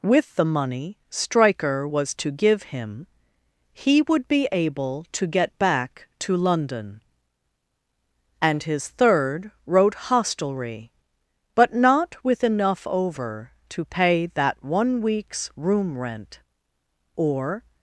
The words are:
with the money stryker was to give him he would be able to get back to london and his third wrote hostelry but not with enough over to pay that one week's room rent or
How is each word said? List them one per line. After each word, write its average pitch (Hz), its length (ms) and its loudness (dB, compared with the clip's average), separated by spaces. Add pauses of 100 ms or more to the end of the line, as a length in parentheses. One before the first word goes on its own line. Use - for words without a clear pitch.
with 247 320 2
the 170 100 2
money 143 520 -4 (120)
stryker 151 760 2
was 147 300 -2
to - 160 -4
give 202 320 2
him 117 440 -10 (680)
he 285 280 4
would 302 260 0
be 285 240 2
able 147 640 -2
to - 140 -2
get 165 320 0
back 143 480 0 (120)
to - 160 -2
london 135 680 -2 (1400)
and 151 220 2
his 151 240 -4
third 180 640 2 (140)
wrote 190 300 4
hostelry 131 960 -2 (640)
but 240 180 4
not 254 500 0
with 254 200 -2
enough 202 440 -2
over 131 640 -6 (180)
to 165 160 -8
pay 175 500 2
that 139 280 0
one 226 380 0
week's 214 540 -4
room 185 420 0
rent 117 420 -10 (760)
or 151 480 -2 (200)